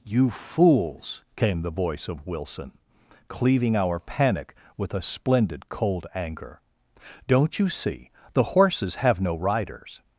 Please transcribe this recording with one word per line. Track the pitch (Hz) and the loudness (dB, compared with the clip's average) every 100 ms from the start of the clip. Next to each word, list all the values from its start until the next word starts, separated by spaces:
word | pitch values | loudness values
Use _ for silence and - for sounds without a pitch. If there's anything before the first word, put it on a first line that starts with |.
"'You | 104 117 131 | 0 2 2
fools!' | - - - 175 131 85 71 - - _ | 0 -8 4 6 6 0 -8 -14 -14 _
came | - 110 85 | -2 0 0
the | 82 | -4
voice | 80 87 76 - | -2 -4 -4 -8
of | 80 | -10
Wilson, | 78 82 71 - 67 _ _ _ _ - _ | -8 -8 -8 -12 -14 _ _ _ _ -20 _
cleaving | - 123 131 120 | -2 2 2 2
our | 110 92 85 | 2 0 -2
panic | - - 135 87 71 _ - - | -6 0 2 2 -6 _ -20 -8
with | 98 | -6
a | 98 | -4
splendid | - - - 127 98 73 - | -6 -6 0 2 2 -4 -12
cold | - 107 90 - | -4 -2 -2 -6
anger. | 95 82 80 62 - _ _ _ _ - - - | -8 -8 -8 -14 -18 _ _ _ _ -20 -16 2
'Don't | 127 151 - | 4 4 2
you | 190 | 0
see? | - 104 69 - _ - | 0 -6 -6 -16 _ -2
the | - | 0
horses | 123 185 190 - 92 - | 2 4 4 2 -4 0
have | 131 92 | 0 2
no | 95 82 | 0 0
riders!' | 92 110 101 - - - _ | 0 0 -4 -10 -18 -20 _